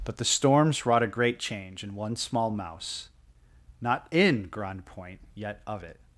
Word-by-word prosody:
But - - -9
the - - -5
storms 145 0 +5
wrought 120 -1 +5
a - - +1
great 120 +3 0
change 95 -3 -7
in 100 -1 -11
one 110 +3 -6
small 115 -1 -1
mouse 95 - -8 0.7
not 120 +3 -1
in 165 - +4
Grande 95 -3 -9
Pointe, 95 0 -17 0.2
yet 105 0 -10
of 105 -3 -9
it. 85 - -17
105 Hz, 175 wpm, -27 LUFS, 95-120 Hz, 0.7 s, storms